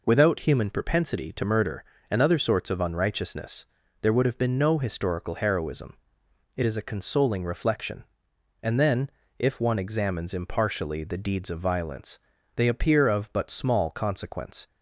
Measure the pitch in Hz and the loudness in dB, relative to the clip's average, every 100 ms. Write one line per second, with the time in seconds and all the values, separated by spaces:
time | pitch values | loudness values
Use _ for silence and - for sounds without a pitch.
0 | - 117 156 147 - 135 104 - - 170 | 4 6 6 4 2 2 2 -2 0 0
1 | 170 - 76 - 101 110 92 65 - _ | 0 -4 -6 -4 2 2 2 -2 -14 _
2 | _ 110 147 165 - 95 - 92 87 85 | _ 2 4 4 4 2 2 -2 0 0
3 | 101 - 92 - - - - _ _ _ | -2 -2 -6 -8 -10 -14 -16 _ _ _
4 | 110 113 123 - 127 127 147 160 123 - | 2 4 2 0 0 2 2 2 -2 -2
5 | 95 85 - 85 104 92 80 67 - - | -2 -2 -4 -2 0 0 -2 -8 -12 -18
6 | _ _ _ _ _ - 113 110 - 104 | _ _ _ _ _ -2 -2 -2 -6 -6
7 | - 147 139 98 87 87 113 110 - - | -2 0 2 0 -4 -2 -2 -2 -6 -10
8 | - _ _ _ _ _ 113 120 151 123 | -16 _ _ _ _ _ -2 2 2 2
9 | 135 _ _ _ 127 - 117 110 92 110 | -2 _ _ _ -2 0 -2 0 -2 -2
10 | 101 87 85 92 85 - 107 - 76 78 | -2 -2 -4 -6 -4 0 0 -2 -6 -6
11 | 78 92 104 98 90 85 92 90 82 67 | -4 -4 -2 -4 -4 -4 -2 -2 -4 -8
12 | - - _ _ _ - 120 120 - 151 | -12 -16 _ _ _ -2 0 2 4 4
13 | 131 104 107 101 - - 127 113 82 - | 4 2 0 -4 -2 -4 0 0 0 -2
14 | 107 92 - - - - - _ | -4 -4 -8 -8 -8 -12 -14 _